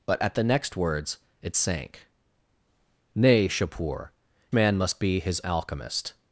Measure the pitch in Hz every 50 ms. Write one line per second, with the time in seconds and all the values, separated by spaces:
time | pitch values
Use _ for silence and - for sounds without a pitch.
0 | _ - 95 - - 101 - - 113 117 127 143 - - - 95 90 82 76 76
1 | 76 - - _ _ _ _ _ - - - - - 98 90 76 64 - - -
2 | - _ _ _ _ _ _ _ _ _ _ _ _ _ _ _ _ _ _ _
3 | _ _ _ 104 120 131 123 110 98 92 - - 98 82 - - 85 76 67 65
4 | - - _ _ _ _ _ _ _ _ - 117 107 107 101 95 92 90 - _
5 | 104 95 92 92 - 92 87 - - 90 87 80 - - - 71 62 - - -
6 | - - - _ _ _